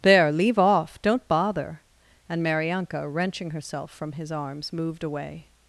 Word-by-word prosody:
'There, 190 -6 +9
leave 200 +10 +3
off! 185 -4 +5
Don't 225 +5 +2
bother,' 160 -2 0 0.5
and 165 -1 -3
Maryanka, 165 +3 -1
wrenching 175 +3 -3
herself 150 -2 -8
from 155 -1 -9
his 160 +1 -9
arms, 145 0 -6
moved 165 -1 -5
away. 150 +1 -8
165 Hz, 150 wpm, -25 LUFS, 155-185 Hz, 0.5 s, There